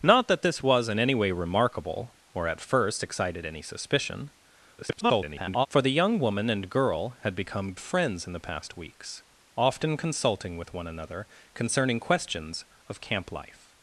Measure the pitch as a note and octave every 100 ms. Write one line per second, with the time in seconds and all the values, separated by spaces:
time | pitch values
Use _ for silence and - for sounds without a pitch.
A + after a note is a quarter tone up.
0 | D3+ B3 A#3 F3+ F3+ - C3 B2 A2+ G#2+
1 | B2 B2+ G2 F2+ E2+ G2 A#2+ - E2+ E2
2 | A#2 _ _ F#2 E2 D#2+ - C3 G#2 -
3 | - - F#2 E2+ E2+ D#2 - - - C#3+
4 | - - C#3+ _ _ _ - - - -
5 | A#3 A2+ D#2+ C#2+ F#2+ G2+ C3+ D3 C3 C#3+
6 | F#3+ A3+ A#2+ G2+ A2+ G#2 F#2+ C3 C3 D#2+
7 | A2 B2 G#2+ F#2 G2 G#2 G2 F#2 - F3+
8 | D#3+ F2 - F2 - D#2 - - D#2+ _
9 | - - _ _ _ - B2+ - D#3 D3+
10 | E3 D3+ C3 G2+ F#2 E2+ E2+ F2+ E2 D#2+
11 | D#2 F2 G#2 - - - A#2 - C3 A#2
12 | - F3 - - D#2 - - _ - -
13 | - G#2 E2+ D#2 - - - _